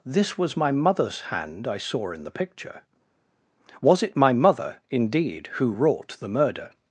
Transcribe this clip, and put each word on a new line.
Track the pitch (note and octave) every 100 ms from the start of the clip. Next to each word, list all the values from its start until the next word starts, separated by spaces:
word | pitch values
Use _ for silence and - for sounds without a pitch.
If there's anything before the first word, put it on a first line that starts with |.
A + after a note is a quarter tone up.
This | C3 D3+ G3+
was | - F3 -
my | D3
mother's | C#3 E3 F#3+ A2 -
hand | - F#2 D#2 E2 A#2+
I | G2+
saw | - B2 G2
in | E2
the | D2+ -
picture. | - - - - _ _ _ _ _ _ _ _ _ -
Was | C3 F3+
it | G#3+
my | - C3+
mother, | A#2+ F3+ E3 C#2+ - _
indeed, | C3 A2 D3+ D3 D#2 -
who | - B2+
wrought | G#2 D3+ B2+ - -
the | G#2
murder? | A#2 C#3 F#2 - _ _